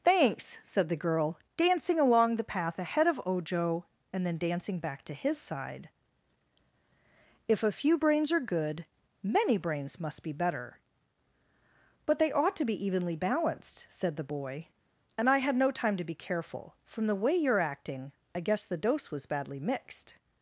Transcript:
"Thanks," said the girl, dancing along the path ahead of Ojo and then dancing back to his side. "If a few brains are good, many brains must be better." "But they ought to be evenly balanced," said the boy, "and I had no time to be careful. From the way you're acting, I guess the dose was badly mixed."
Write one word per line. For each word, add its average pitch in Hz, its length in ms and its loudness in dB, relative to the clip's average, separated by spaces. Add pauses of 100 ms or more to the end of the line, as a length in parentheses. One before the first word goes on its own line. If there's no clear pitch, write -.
"Thanks," 339 600 4
said 165 260 0
the 160 140 -2
girl, 160 360 0 (180)
dancing 349 420 2
along 233 380 6
the 226 80 -4
path 170 340 -2
ahead 302 300 2
of 269 180 0
Ojo 175 580 0 (280)
and 185 120 -2
then 170 140 -2
dancing 175 400 -2
back 139 260 -6
to 151 100 -8
his 302 260 -2
side. 135 480 -8 (1600)
"If 220 160 2
a 214 80 2
few 311 260 2
brains 302 320 4
are 277 240 0
good, 156 320 -2 (380)
many 285 320 2
brains 151 420 -4
must 156 240 -8
be 156 100 -6
better." 147 460 -4 (1300)
"But 302 140 2
they 311 100 4
ought 330 260 0
to 302 80 -2
be 214 200 -2
evenly 180 320 -2
balanced," 220 720 -4
said 165 280 -4
the 156 60 -6
boy, 139 440 -8 (500)
"and 233 120 2
I 269 100 4
had 262 180 0
no 262 140 4
time 214 260 0
to 175 80 -4
be 160 100 -6
careful. - 680 -6
From 220 220 -4
the 208 100 2
way 240 180 2
you're 262 260 2
acting, 139 520 -4 (220)
I 180 60 -2
guess 208 240 0
the 175 120 -4
dose 233 340 0
was 143 140 -6
badly 139 340 -4
mixed." - 580 -6 (240)